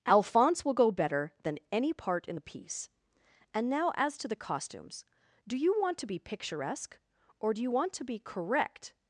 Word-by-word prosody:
Alphonse 230 - +7
will 280 - +3
go 245 -4 +7
better 150 -5 0
than 150 -2 -3
any 255 +10 +2
part 180 - -2
in 175 - -6
the 160 - -7
piece. - - -8 0.6
And 220 +3 0
now 320 +5 +2
as 285 +2 +1
to - - -5
the - - -3
costumes. - - -7 0.4
Do 250 +4 -2
you 350 +8 +4
want 365 -4 +1
to - - -5
be 185 -3 -5
picturesque, 205 - -6 0.4
or 215 0 +2
do 220 - -6
you 250 0 0
want 260 +9 +1
to 305 - -6
be 245 -4 -5
correct 205 +7 -2
230 Hz, 190 wpm, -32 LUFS, 185-285 Hz, 0.6 s, Alphonse